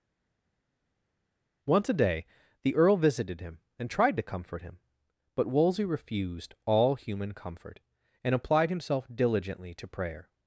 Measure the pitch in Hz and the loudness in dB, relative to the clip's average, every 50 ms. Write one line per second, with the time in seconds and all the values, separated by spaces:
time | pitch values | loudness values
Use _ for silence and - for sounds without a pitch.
0 | _ _ _ _ _ _ _ _ _ _ _ _ _ _ _ _ _ _ _ _ | _ _ _ _ _ _ _ _ _ _ _ _ _ _ _ _ _ _ _ _
1 | _ _ _ _ _ _ _ _ _ _ _ _ _ 135 160 202 202 - 233 156 | _ _ _ _ _ _ _ _ _ _ _ _ _ 2 2 2 2 2 2 2
2 | 120 92 80 80 - _ _ _ _ _ _ _ _ 135 - 151 165 185 208 185 | 2 2 2 -2 -6 _ _ _ _ _ _ _ _ 0 4 4 4 6 4 4
3 | 156 151 127 - 107 92 87 82 92 85 82 - _ _ _ - 120 117 - - | 4 2 2 0 -6 -6 -6 -10 -10 -12 -14 -16 _ _ _ -10 -10 -6 0 2
4 | 220 285 208 127 - - - 92 90 - - 85 85 82 87 - _ _ _ _ | 2 2 2 -2 -6 -6 -8 -8 -8 -8 -12 -12 -12 -14 -16 -18 _ _ _ _
5 | _ _ _ _ _ _ _ - - 101 127 143 165 180 180 202 208 185 160 - | _ _ _ _ _ _ _ -2 -2 2 2 2 2 2 2 0 -2 -2 -4 -6
6 | _ - 117 101 98 90 87 82 - - - _ _ - 110 107 120 131 143 - | _ -4 -4 -2 -2 -4 -6 -8 -12 -14 -20 _ _ 2 4 4 4 4 2 -2
7 | - - 101 98 101 101 95 - - 90 87 - - 82 - - _ _ _ _ | -4 -8 -6 -6 -6 -8 -8 -10 -12 -12 -12 -12 -16 -18 -18 -18 _ _ _ _
8 | _ _ _ _ - 127 127 123 - - 151 156 165 160 185 175 - - 147 135 | _ _ _ _ -2 0 0 0 2 2 2 2 2 0 -2 -6 -4 -2 -4 -4
9 | 123 - 120 113 123 120 113 101 90 98 90 - 92 90 87 - - 92 - - | -4 -8 0 0 2 2 2 0 -2 -4 -10 -10 -12 -14 -14 -14 -16 -12 -8 -6
10 | 92 85 80 76 - _ _ _ _ | -6 -6 -8 -12 -18 _ _ _ _